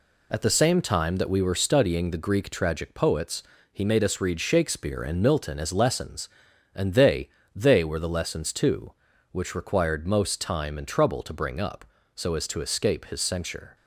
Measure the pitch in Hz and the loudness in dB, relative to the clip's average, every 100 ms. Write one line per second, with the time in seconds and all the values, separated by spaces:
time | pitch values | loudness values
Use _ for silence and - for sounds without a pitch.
0 | _ _ _ 113 113 - 156 180 - 87 | _ _ _ 0 2 4 4 4 2 0
1 | 80 90 90 95 90 87 - 147 101 85 | 2 0 0 2 2 0 2 4 4 0
2 | 87 82 92 101 - - 87 80 - - | -2 -2 0 -2 -2 -2 -2 -2 -8 0
3 | 160 78 - - - _ _ - 101 110 | 0 2 -4 -10 -12 _ _ -4 2 2
4 | 101 - 185 82 - 165 156 - 76 65 | 2 0 -2 -2 2 2 2 -4 -6 -6
5 | 64 87 117 156 - 71 78 90 123 - | -4 2 2 2 -2 -6 -4 2 2 0
6 | - - - _ _ _ _ - 98 92 | -8 -12 -16 _ _ _ _ -4 2 6
7 | 135 69 - _ _ 98 131 110 80 80 | 6 4 -6 _ _ 0 4 6 4 -2
8 | 82 82 80 80 78 - 147 58 - _ | -2 -2 -4 -6 -6 0 0 0 -8 _
9 | _ _ _ 92 87 90 - 98 82 78 | _ _ _ -8 -6 -8 -2 0 0 -2
10 | 82 104 95 - - 82 76 73 71 - | 0 0 0 -4 -4 -4 -4 -8 -4 0
11 | 147 67 - - 73 67 101 - - _ | 0 0 -8 -6 -6 -4 -6 -8 -20 _
12 | _ - 90 80 - 85 71 - 110 80 | _ -8 -4 -4 -4 -6 -6 -2 0 -2
13 | - 82 - 90 82 - - _ | -6 -6 -4 -4 -6 -10 -16 _